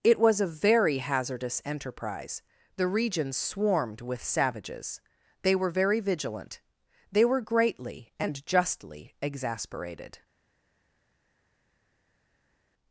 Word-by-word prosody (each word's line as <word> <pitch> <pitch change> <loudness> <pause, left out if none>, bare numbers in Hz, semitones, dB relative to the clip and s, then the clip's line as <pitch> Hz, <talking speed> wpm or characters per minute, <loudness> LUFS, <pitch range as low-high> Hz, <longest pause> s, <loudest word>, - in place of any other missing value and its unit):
It 235 -1 +7
was 220 -2 +6
a 200 - +2
very 180 -1 +4
hazardous 130 -2 -2
enterprise. 145 -3 -6 0.3
The 185 -1 +1
region 185 - 0
swarmed 160 - 0
with 125 -1 -6
savages. - - -2 0.4
They 190 0 +5
were 185 -1 +1
very 190 +5 +3
vigilant. 195 -7 -4 0.5
They 210 +3 +6
were 260 +3 +3
greatly 215 - -1
and 140 -1 -4
justly 175 - 0
exasperated. 115 - -6
165 Hz, 100 wpm, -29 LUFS, 125-205 Hz, 0.5 s, It